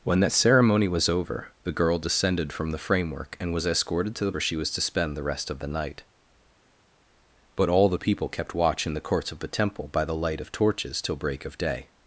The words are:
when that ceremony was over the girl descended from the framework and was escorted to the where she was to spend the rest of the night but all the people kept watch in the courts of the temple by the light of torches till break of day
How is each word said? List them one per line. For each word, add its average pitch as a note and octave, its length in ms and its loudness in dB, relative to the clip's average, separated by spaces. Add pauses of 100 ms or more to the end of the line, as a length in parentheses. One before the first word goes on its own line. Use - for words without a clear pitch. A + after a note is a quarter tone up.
when F2+ 180 4
that F#2+ 100 4
ceremony A2+ 560 6
was F2 200 2
over E2+ 420 -2 (140)
the F2+ 80 -2
girl E2+ 280 2
descended E2+ 520 0
from E2 200 -4
the D#2 80 -4
framework E2 600 -2
and F2 140 -2
was E2+ 140 0
escorted F2 480 -2
to G#2 100 -2
the G2 80 0
where D#2 80 -4
she E2 160 -2
was D#2 140 -2
to - 100 -4
spend D#2+ 340 -2
the C#2+ 80 -6
rest D2 260 -4
of D2 100 -6
the C#2+ 80 -6
night D2 360 -6 (1500)
but E2+ 140 4
all F#2+ 180 6
the F2+ 100 0
people G2 300 0
kept - 240 -8
watch E2 340 2
in D#2+ 60 -2
the D2 80 -4
courts - 300 -2
of E2 80 -12
the - 80 -6
temple G2+ 440 -4
by D#2 140 0
the D#2+ 100 -2
light D#2+ 260 -2
of - 120 -10
torches - 480 0
till D#2 160 -4
break C#2+ 300 -4
of - 100 -10
day C#2 300 -4 (200)